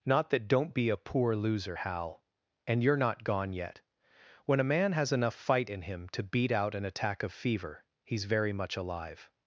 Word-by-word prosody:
"Not 155 +4 +4
that 110 - +1
don't 135 +8 +3
be 125 -4 +2
a 105 - +2
poor 120 -5 +1
loser, 105 -4 -1
Hal. 85 -2 -5 0.4
And 115 +1 +2
you're 145 +3 +6
not 120 -3 +1
gone 100 -3 -1
yet. 90 -1 -8 0.6
When 135 -2 +4
a - - +3
man 180 +8 +3
has 150 -7 +1
enough 120 -4 +2
fight 125 -5 +1
in 100 -2 -7
him 90 -2 -9
to - - -4
beat 120 +5 +1
out 105 -1 +1
an 100 0 -4
attack 100 +1 -2
of - - -4
fever 110 -7 -4 0.2
he's 110 -4 -3
very 105 0 +2
much 95 -2 -4
alive." 85 -3 -7
110 Hz, 205 wpm, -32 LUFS, 95-130 Hz, 0.6 s, you're